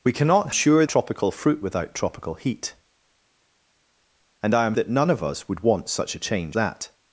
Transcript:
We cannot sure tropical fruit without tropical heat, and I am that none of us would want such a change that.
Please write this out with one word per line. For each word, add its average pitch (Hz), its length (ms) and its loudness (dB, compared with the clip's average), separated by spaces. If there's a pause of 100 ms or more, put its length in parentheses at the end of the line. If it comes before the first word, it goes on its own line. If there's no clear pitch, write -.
We 127 80 4
cannot 160 400 2
sure 156 340 4
tropical - 460 0
fruit 151 300 0
without 90 340 -4
tropical - 400 -4
heat, - 400 -6 (1700)
and 107 100 2
I 117 140 2
am 110 80 -2
that 110 180 -2
none 143 220 2
of 143 100 0
us 73 280 -6
would 90 100 -4
want 104 300 2
such - 260 -4
a 87 60 -10
change 85 360 -4
that. - 380 -4 (220)